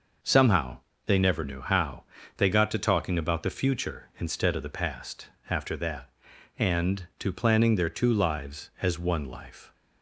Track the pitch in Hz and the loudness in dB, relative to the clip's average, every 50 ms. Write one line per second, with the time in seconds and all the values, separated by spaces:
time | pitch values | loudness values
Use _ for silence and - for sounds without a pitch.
0 | _ _ _ _ _ - - 135 131 117 98 82 67 62 62 - _ _ _ _ | _ _ _ _ _ 4 4 6 6 6 4 4 2 -2 -10 -14 _ _ _ _
1 | _ - 101 95 95 95 85 82 78 69 67 67 69 - 98 92 82 71 65 65 | _ 0 2 4 4 2 2 0 -4 -6 -8 -10 -2 2 2 2 2 0 -6 -12
2 | _ _ - - - - _ - 101 95 90 107 107 104 - 101 - - 98 85 | _ _ -20 -20 -20 -20 _ 0 0 2 4 4 2 2 0 -2 0 2 2 2
3 | - - 90 85 80 85 85 82 - 95 - - - 135 135 117 - - 67 64 | 0 0 -2 -2 0 0 -2 -2 -2 -6 -4 0 -2 -2 0 -2 -4 -8 -8 -10
4 | - _ _ - 90 82 - - - 90 80 78 71 73 - - 87 78 67 62 | -18 _ _ -8 -6 -6 -2 0 0 0 0 0 -6 -6 -6 -4 -4 -4 -4 -8
5 | - - - - - - _ _ _ - 90 78 - - 82 76 85 82 76 67 | -12 -14 -14 -14 -16 -20 _ _ _ -4 -4 -4 -2 -6 -6 -4 -4 -6 -6 -8
6 | 65 _ _ _ _ - - - - _ _ - 113 95 87 85 85 90 98 98 | -12 _ _ _ _ -20 -20 -20 -20 _ _ -2 0 0 2 2 0 0 -2 -2
7 | 90 - _ _ - 101 87 - - 117 110 110 113 117 110 92 87 82 - - | -6 -16 _ _ -6 -6 -4 0 2 2 4 4 4 4 4 2 0 -2 0 0
8 | 123 123 117 101 92 82 78 73 71 71 71 - - - _ - - 92 82 80 | 2 2 4 2 2 0 0 -4 -6 -8 -12 -12 -14 -18 _ -2 -2 -2 -2 0
9 | 85 87 87 80 73 65 62 - 65 67 - - - - _ _ _ _ _ _ | -2 -2 0 -2 -2 -6 -8 -12 -14 -16 -18 -20 -20 -20 _ _ _ _ _ _